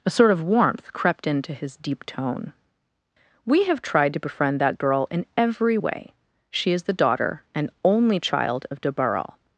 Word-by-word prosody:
A - - +1
sort 225 +3 +7
of 180 -5 +1
warmth 215 +8 +2
crept 175 -3 0
into 145 0 -2
his 140 0 -10
deep 145 -3 -7
tone. 130 -1 -6 0.9
"We 310 - +4
have 340 -8 0
tried 145 -2 +2
to - - -3
befriend 145 -1 -1
that 140 -2 +1
girl 135 -1 +1
in 175 +1 -3
every 230 -1 +2
way. 215 - -3 0.4
She 185 - 0
is 175 0 0
the 200 - 0
daughter 185 - +1
and 150 -1 -3 0.2
only 210 +1 +4
child 125 -4 -1
of 140 - -10
de 145 - -2
Barral." - - -2
165 Hz, 180 wpm, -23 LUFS, 140-220 Hz, 0.9 s, sort